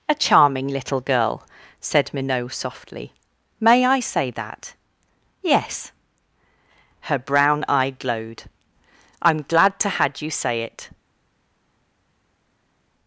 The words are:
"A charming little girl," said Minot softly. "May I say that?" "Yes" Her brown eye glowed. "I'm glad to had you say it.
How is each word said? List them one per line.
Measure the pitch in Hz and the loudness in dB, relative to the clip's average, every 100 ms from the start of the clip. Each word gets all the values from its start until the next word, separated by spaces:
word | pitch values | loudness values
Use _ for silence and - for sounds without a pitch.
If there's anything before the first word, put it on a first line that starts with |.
| - | -2
"A | |
charming | 294 - 180 143 131 139 | -2 4 6 6 4 -2
little | 139 - 135 | -4 -2 -4
girl," | 127 127 113 120 - - - _ | 0 2 2 -2 -12 -20 -20 _
said | - 151 139 | 0 0 0
Minot | 143 135 127 123 | -4 -2 -4 -4
softly. | - 131 - - - - _ _ _ _ _ | -8 -10 -10 -16 -16 -16 _ _ _ _ _
"May | 220 247 | 4 4
I | 254 269 | 2 0
say | - 175 131 | -2 -4 -4
that?" | 117 110 - - _ _ _ _ _ _ _ | -6 -12 -14 -18 _ _ _ _ _ _ _
"Yes" | 359 269 - - - _ _ _ _ _ _ _ _ _ _ _ | 0 0 0 -12 -14 _ _ _ _ _ _ _ _ _ _ _
Her | - 139 | -4 -4
brown | 131 143 143 151 - | 0 2 4 2 0
eye | 139 131 | 0 0
glowed. | 131 131 113 113 113 - _ _ _ _ _ _ _ | -4 -4 -4 -6 -14 -20 _ _ _ _ _ _ _
"I'm | 170 156 | 0 0
glad | 147 165 196 - | 0 2 2 2
to | 202 | -6
had | - 143 - | 0 -2 -2
you | 151 | -8
say | - 131 117 | -4 -2 -4
it. | 113 - - - _ _ _ _ _ _ _ _ _ _ _ _ _ _ _ _ _ _ _ _ | -6 -12 -20 -20 _ _ _ _ _ _ _ _ _ _ _ _ _ _ _ _ _ _ _ _